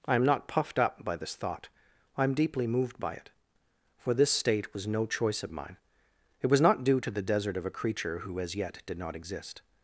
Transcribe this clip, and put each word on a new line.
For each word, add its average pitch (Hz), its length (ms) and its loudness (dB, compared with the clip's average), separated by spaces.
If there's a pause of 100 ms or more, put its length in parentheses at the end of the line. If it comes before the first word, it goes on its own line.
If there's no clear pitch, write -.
I 135 100 2
am 120 100 4
not 139 220 2
puffed - 320 -2
up - 240 0
by 92 120 -2
this 80 200 -10
thought, - 340 -8 (480)
I 135 60 2
am 135 100 2
deeply 147 320 0
moved 120 340 -2
by 85 140 -4
it; - 160 -16 (680)
for 123 160 -2
this 139 160 6
state 107 420 0
was 98 160 -4
no 110 180 2
choice 107 380 0
of 95 60 -10
mine, 78 260 -10 (680)
it - 40 0
was 135 140 6
not 160 240 6
due 131 180 4
to - 80 -4
the 101 120 -4
desert 101 340 0
of 90 100 -4
a 95 40 -2
creature 90 500 -4
who 92 200 -6
as 90 140 -6
yet 95 320 -6
did 85 120 -6
not 82 180 -6
exist. 82 460 -10 (220)